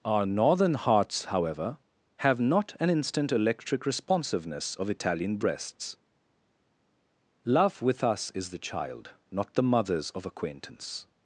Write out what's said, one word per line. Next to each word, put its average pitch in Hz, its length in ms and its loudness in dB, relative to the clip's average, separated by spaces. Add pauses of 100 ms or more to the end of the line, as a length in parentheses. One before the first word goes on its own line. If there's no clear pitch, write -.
Our 107 220 2
northern 147 480 4
hearts, 113 520 2
however, 85 520 -2 (400)
have 131 220 2
not 151 400 2
an 165 100 2
instant 151 420 0
electric 113 540 0
responsiveness 98 920 -2
of 98 120 -4
Italian 92 480 -2
breasts. - 580 -4 (1500)
Love 160 380 2
with 127 200 0
us 110 300 0
is 92 160 -6
the 90 80 -10
child, 67 540 -8 (180)
not 98 240 -4
the - 80 2
mothers 107 500 2
of 92 140 -10
acquaintance. - 800 -10 (200)